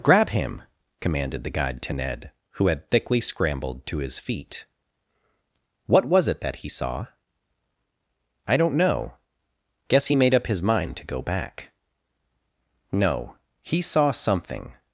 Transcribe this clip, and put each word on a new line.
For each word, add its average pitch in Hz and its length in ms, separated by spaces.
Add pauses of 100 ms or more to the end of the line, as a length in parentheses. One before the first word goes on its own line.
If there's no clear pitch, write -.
"Grab 190 260
him!" 65 340 (360)
commanded 69 440
the 71 60
guide 65 340
to - 100
Ned, 65 400 (220)
who 101 140
had 80 220
thickly 120 320
scrambled 67 640
to 78 120
his 67 180
feet. - 480 (1200)
"What 127 200
was 170 220
it 82 140
that 69 160
he - 120
saw?" 64 400 (1400)
"I 127 100
don't 156 200
know. 80 360 (760)
Guess 135 180
he 147 100
made 127 200
up 123 120
his 95 140
mind 90 360
to - 80
go 65 160
back." - 500 (1200)
"No; 78 440 (260)
he 175 180
saw 147 300
something. 82 640 (200)